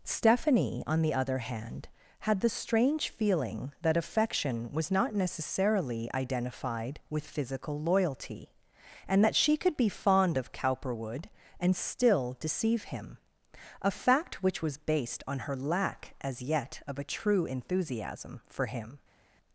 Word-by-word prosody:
Stephanie, 240 +3 +3
on 160 +1 +2
the 155 -1 +2
other 130 0 0
hand, 115 -2 -7 0.3
had 215 -3 +1
the 235 - +4
strange 250 +8 +2
feeling 145 - -1
that 160 0 +3
affection 145 - 0
was 160 +2 -2
not 190 +3 +2
necessarily 180 - 0
identified 125 0 -3
with 155 0 -3
physical 145 0 -5
loyalty, 170 -3 0 0.6
and 195 +2 +5
that 220 - +5
she 300 +1 +6
could 365 -2 +1
be 235 -5 +4
fond 190 -6 +3
of 130 - -3
Cowperwood 125 0 -3 0.3
and 180 +1 +3
still 135 - +2
deceive 225 +9 0
him, - - -9 0.6
a 200 - +3
fact 255 - +2
which 185 -2 +1
was 150 -3 -2
based 150 -5 -2
on 140 -1 -3
her 140 +2 -4
lack 165 +9 -2
as 135 -2 -5
yet 140 -1 -2
of 140 0 -6
a 140 - -4
true 200 +5 +1
enthusiasm 130 - -4
for - - -2
him. 120 +3 -8
155 Hz, 140 wpm, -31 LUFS, 130-195 Hz, 0.6 s, she